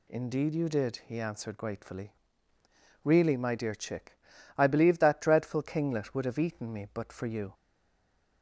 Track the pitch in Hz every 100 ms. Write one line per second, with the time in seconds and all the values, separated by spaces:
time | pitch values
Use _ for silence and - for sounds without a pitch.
0 | _ 117 123 131 151 160 165 147 127 -
1 | - 113 110 104 - 98 110 98 - 95
2 | 101 _ _ _ _ _ _ _ _ _
3 | 143 165 165 131 123 117 113 104 - 95
4 | - _ _ - - - 139 147 170 165
5 | 151 147 - 156 - 156 - 165 143 117
6 | 98 135 127 123 165 - 117 110 101 -
7 | 113 - 120 110 98 - _ _ _ _
8 | _ _ _ _